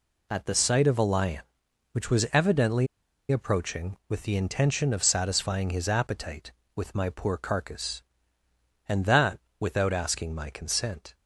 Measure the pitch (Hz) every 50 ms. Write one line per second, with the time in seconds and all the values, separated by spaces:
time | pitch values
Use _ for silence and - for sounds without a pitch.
0 | _ _ _ _ _ _ 107 95 - - 98 - - - 123 131 143 143 123 117
1 | 110 101 98 95 95 92 80 - - _ _ _ _ _ _ _ _ _ _ 117
2 | - - 127 110 107 - - 147 165 196 190 147 120 110 113 123 127 - _ _
3 | _ _ _ _ _ - 139 127 - - 107 90 85 - - 82 82 95 101 _
4 | _ _ 107 - - 113 101 95 95 92 - - 139 143 - - 151 143 113 92
5 | - - - 92 90 95 95 - - 104 98 98 95 92 87 90 87 101 104 117
6 | 123 - 107 - - 92 82 76 _ - _ _ _ _ _ - 95 - - 98
7 | 92 92 - - - 104 92 - - - 104 92 - - - - - - - -
8 | _ _ _ _ _ _ _ _ _ _ _ _ _ _ _ _ _ - 104 98
9 | 92 101 120 147 139 101 - - _ _ _ _ 107 95 - 101 95 98 92 90
10 | 85 - - - 82 80 80 80 73 76 - - 82 80 - - - 117 95 76
11 | _ - _ _ _